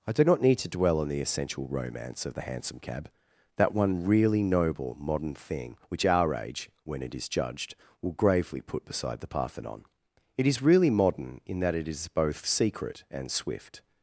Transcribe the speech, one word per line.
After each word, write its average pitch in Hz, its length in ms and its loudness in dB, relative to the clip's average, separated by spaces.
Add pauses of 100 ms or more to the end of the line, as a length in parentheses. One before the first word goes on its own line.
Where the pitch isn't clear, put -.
I 113 40 -4
do 151 120 4
not 160 180 4
need 127 180 6
to - 80 -8
dwell 87 320 2
on 73 100 0
the 71 120 -2
essential 69 460 -4
romance 62 580 -6
of 62 80 -6
the - 100 -8
hansom 64 380 -8
cab 64 300 -8 (480)
that 101 180 4
one 95 300 2
really 107 360 4
noble 82 580 2
modern 76 360 -2
thing 62 420 -8 (120)
which 90 160 -2
our 87 280 4
age, 58 380 -8 (140)
when 69 180 -6
it 62 100 -8
is 65 140 -8
judged, - 480 -6 (260)
will 92 120 -4
gravely 90 480 2
put - 240 -8
beside - 340 -8
the - 80 -12
Parthenon. 57 560 -6 (540)
It 131 100 2
is 127 160 0
really 175 260 6
modern 87 560 2
in 92 140 -4
that 87 160 2
it 80 140 -2
is 78 180 -8
both 78 400 0
secret - 640 -2
and 67 180 -8
swift. - 520 -8 (220)